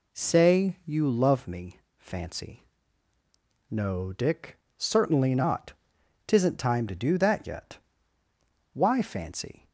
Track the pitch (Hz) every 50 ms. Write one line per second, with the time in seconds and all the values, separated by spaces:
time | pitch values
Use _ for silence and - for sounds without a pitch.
0 | _ _ _ - - - - 170 170 175 180 185 196 190 170 _ _ - 147 156
1 | 151 139 120 117 127 135 139 120 - 92 87 90 90 87 - _ _ _ _ _
2 | _ - - 90 87 - - - - - - - _ _ _ _ _ _ _ _
3 | _ _ _ _ _ _ _ _ _ _ _ _ _ _ - 107 104 98 95 90
4 | 92 95 92 - 120 127 120 _ - - - _ _ _ _ _ - - - 220
5 | 208 - 165 139 131 131 127 127 131 165 - - _ - - _ _ _ _ _
6 | _ _ _ _ _ - 208 208 180 175 - - - 123 120 120 117 101 92 90
7 | 113 139 180 175 185 208 208 - - - 80 - _ _ - - _ _ _ _
8 | _ _ _ _ _ _ _ _ _ _ _ _ _ _ _ 131 165 214 262 262
9 | 214 - - 98 82 80 80 - - - - - _ _